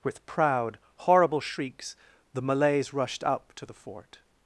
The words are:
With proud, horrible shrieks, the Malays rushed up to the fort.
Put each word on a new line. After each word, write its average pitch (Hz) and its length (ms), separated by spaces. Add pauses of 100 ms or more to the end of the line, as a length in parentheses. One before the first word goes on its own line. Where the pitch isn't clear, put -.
With - 220
proud, 127 540 (180)
horrible 170 440
shrieks, - 540 (380)
the 127 80
Malays 139 520
rushed 135 300
up - 320
to - 100
the - 80
fort. - 460 (260)